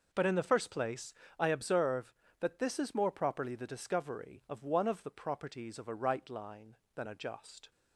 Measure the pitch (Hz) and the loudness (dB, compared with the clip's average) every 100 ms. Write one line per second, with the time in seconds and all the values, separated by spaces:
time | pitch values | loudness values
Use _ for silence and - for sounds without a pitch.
0 | _ - 185 185 165 247 - - 117 120 | _ 2 4 4 4 4 4 -2 -2 -2
1 | - - - - 160 151 - 180 147 127 | -10 -16 -20 0 2 2 4 6 6 2
2 | 117 _ _ _ 170 - 254 - 277 214 | -4 _ _ _ -2 0 -2 0 -2 2
3 | 202 - 151 139 127 120 123 131 - 180 | 0 2 -2 0 -4 -4 -8 -10 -2 -2
4 | 143 107 - - - 135 139 160 214 196 | -2 -8 -10 -16 -12 -10 0 2 2 -2
5 | 139 - 160 143 143 127 117 104 113 110 | -8 -8 -4 -4 -6 -10 -10 -8 -8 0
6 | 127 131 - 117 104 107 110 117 _ - | 0 0 -4 -10 -10 -14 -18 -20 _ -10
7 | 110 104 127 110 - - - _ _ | -8 -6 -8 -8 -14 -20 -20 _ _